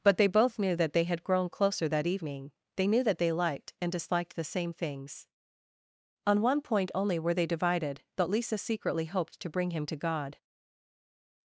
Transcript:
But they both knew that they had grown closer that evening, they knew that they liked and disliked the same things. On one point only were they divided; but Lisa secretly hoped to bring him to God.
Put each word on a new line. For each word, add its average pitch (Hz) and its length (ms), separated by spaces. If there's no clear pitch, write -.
But 196 140
they 202 100
both 214 320
knew 190 160
that 165 180
they 170 100
had 170 200
grown 185 260
closer 196 400
that 151 180
evening, 143 440
they 190 120
knew 226 160
that 214 140
they 170 140
liked 165 500
and 175 100
disliked 175 440
the 160 80
same 175 300
things. 139 540
On 208 160
one 269 200
point 196 320
only 196 260
were 165 140
they 170 120
divided; 165 580
but 165 140
Lisa 214 300
secretly 165 480
hoped 175 340
to 170 100
bring 180 220
him 156 140
to 156 100
God. 151 420